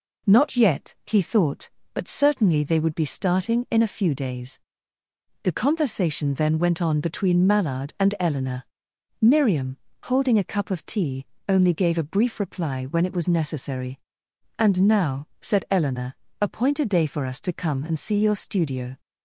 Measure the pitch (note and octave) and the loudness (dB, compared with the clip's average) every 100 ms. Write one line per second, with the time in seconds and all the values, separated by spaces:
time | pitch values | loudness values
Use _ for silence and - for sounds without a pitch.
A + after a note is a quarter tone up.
0 | _ _ - G#3+ D4 B3 G#3+ C#3+ - - | _ _ 4 4 4 2 2 2 -8 -20
1 | - G#3+ F3+ A3 D3+ D3+ - _ - - | -2 0 2 0 0 -2 -12 _ -10 -6
2 | F#3 - C#4+ C#4+ G3 D3+ D3 D#3+ D#3+ D#3+ | -4 2 2 2 2 2 0 0 0 -2
3 | D3+ - F#3 F#3 - A#3 A#3+ A3+ A3 - | -4 -2 0 0 0 -2 0 0 0 0
4 | F#3 C#3 C3 B2 B2 - _ _ _ _ | -2 0 -4 -6 -10 -14 _ _ _ _
5 | _ _ _ _ F#3+ - C4 D#4+ D4 - | _ _ _ _ -4 0 -2 0 -2 0
6 | E3+ - C#3+ C3+ D#3 D#3 F3 E3+ E3+ D3+ | -2 0 -2 0 0 2 0 0 0 0
7 | D#3+ - F#3+ F3 F#3 G#3 D#3+ C3 C#3+ - | -2 -2 0 2 4 2 0 -4 -8 -2
8 | G3 - F3 C#3 C3 B2+ - _ _ _ | -2 0 -2 -2 -4 -6 -10 _ _ _
9 | _ _ A3 D4+ C4+ D3+ C3 C3+ - - | _ _ 4 4 2 0 -2 -8 -18 -20
10 | - C4 C4 A3 F#3+ G3+ - F3+ - G#3+ | -2 0 2 2 0 -4 -4 -6 -4 -2
11 | D#3 C3 - - - F#3+ F3+ D#3+ F3 E3+ | -2 -4 -10 -12 0 4 4 2 0 0
12 | D#3 G3 A#3+ - G3 - D#3+ C3 C3 E3 | -2 0 -2 -2 -8 -4 -4 -4 -2 -2
13 | F3+ F3 E3+ E3+ D#3 D3+ - C3 B2+ C3 | 0 -2 0 0 0 -4 -4 -6 -6 -10
14 | _ _ _ _ _ - A3 F3+ G3+ G#3+ | _ _ _ _ _ 0 2 4 2 2
15 | D#3 C3+ D3 _ - G3+ - F#3+ D3 B2 | 0 -4 -8 _ -2 -2 2 0 0 -2
16 | B2 - - - G#3 - C4 C#4+ A#3+ F3 | -6 -10 -20 -6 -6 0 -2 0 0 0
17 | D#3 D3+ C3 C3 - - E3+ C3+ C3+ D#3+ | 0 -2 -4 -4 -6 -4 -4 -4 -4 -4
18 | - G#3 G#3+ G#3 - G3 D3+ B2+ B2 C3 | -2 0 0 0 -2 -2 -2 -2 -6 -12
19 | _ _ | _ _